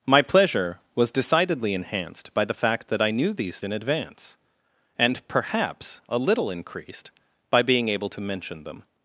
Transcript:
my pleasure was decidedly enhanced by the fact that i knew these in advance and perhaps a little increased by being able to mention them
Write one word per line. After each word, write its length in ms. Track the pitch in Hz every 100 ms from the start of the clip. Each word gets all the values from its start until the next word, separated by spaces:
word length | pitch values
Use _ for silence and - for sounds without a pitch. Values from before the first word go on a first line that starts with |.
my 180 | - 135
pleasure 560 | 139 190 196 107 90 87 _
was 160 | - 117
decidedly 640 | 131 123 160 180 147 110
enhanced 580 | 95 87 101 82 85 -
by 100 | -
the 120 | 107
fact 320 | - 113 113 -
that 140 | 107
i 100 | 107
knew 220 | 110 175
these 260 | 208 95 -
in 80 | 98
advance 680 | 104 110 151 85 - - - _ _ _ _ _ -
and 260 | 120 127 -
perhaps 720 | 131 - 226 120 73 - - _
a 100 | 120
little 320 | 135 226 127
increased 600 | 87 - 85 76 - - _ _ _ _
by 140 | 120
being 240 | 123 127 113
able 220 | 104 101
to 120 | -
mention 440 | 101 98 - 82
them 200 | 76 82 _ _